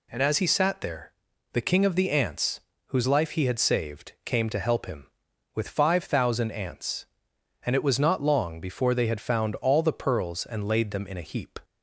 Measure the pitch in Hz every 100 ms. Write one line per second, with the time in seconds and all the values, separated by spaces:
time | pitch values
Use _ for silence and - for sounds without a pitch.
0 | _ 120 139 147 175 - 190 - 90 80
1 | - _ _ _ _ 120 - 185 196 175
2 | 190 143 98 - - - _ _ _ 131
3 | 120 143 160 - 131 117 - 110 78 73
4 | - _ - 120 110 104 90 120 - 76
5 | - _ _ _ _ - - - 151 180
6 | - 139 123 113 110 95 90 71 - -
7 | - _ _ _ _ _ - 131 143 120
8 | 147 185 143 143 87 82 92 - 123 123
9 | 117 110 - 117 110 104 127 147 160 -
10 | - 120 90 85 - 107 101 113 107 101
11 | 92 92 80 117 82 - _ _